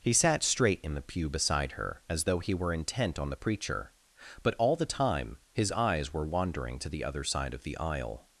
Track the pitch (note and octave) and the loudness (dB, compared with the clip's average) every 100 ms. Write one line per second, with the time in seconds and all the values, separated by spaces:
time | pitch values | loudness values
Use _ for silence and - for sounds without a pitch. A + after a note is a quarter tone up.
0 | A#2+ A#2 E3+ D3+ - - A#2+ F2+ D#2 D2 | 4 6 6 4 2 4 4 4 -2 -4
1 | - F2 D#2 D2 - D2 C#2 - G1+ - | -4 -2 -2 0 2 2 0 -4 -6 -8
2 | - E2 - F2+ E2 F2+ F2+ E2 D#2 - | -4 0 2 2 0 0 0 0 -2 -2
3 | G#2+ D2+ C#2+ C#2 A2+ G#2+ - G1+ - _ | -2 -2 -4 -2 -2 -2 -2 -6 -6 _
4 | _ - - - A#2 - A#2 E3 E3 - | _ -20 -20 -2 -2 2 2 2 -2 2
5 | C3+ D2+ A#1 - _ - G#2 G#2+ A#2 D#2+ | 2 2 -2 -10 _ -2 0 2 2 2
6 | C#2 D#2+ D#2 F2 F#2 D2+ A#1+ B1+ - D2+ | 0 -2 0 0 0 -2 -4 -6 -6 -4
7 | A#1+ C#2+ C2+ - C2+ A#1+ D#2 B1+ D#2+ D2 | -4 -4 -2 -2 -2 -6 -8 -4 -2 -2
8 | A#1 A1 - _ | -4 -8 -14 _